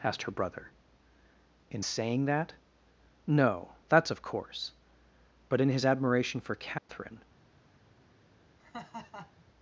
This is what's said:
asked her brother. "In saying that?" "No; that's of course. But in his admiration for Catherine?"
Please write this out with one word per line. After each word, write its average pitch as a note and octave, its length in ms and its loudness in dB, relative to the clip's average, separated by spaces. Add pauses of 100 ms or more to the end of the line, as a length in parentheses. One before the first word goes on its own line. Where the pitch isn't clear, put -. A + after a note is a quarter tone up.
asked - 200 -2
her - 80 -6
brother. - 400 -4 (960)
"In G#2 140 -6
saying A#2 460 -2
that?" D3 280 -2 (720)
"No; B2 460 4 (160)
that's D#3+ 240 6
of - 100 -8
course. - 520 -8 (760)
But B2+ 120 2
in C3+ 100 4
his C3 140 0
admiration C3 560 2
for - 140 -8
Catherine?" - 720 -12 (2500)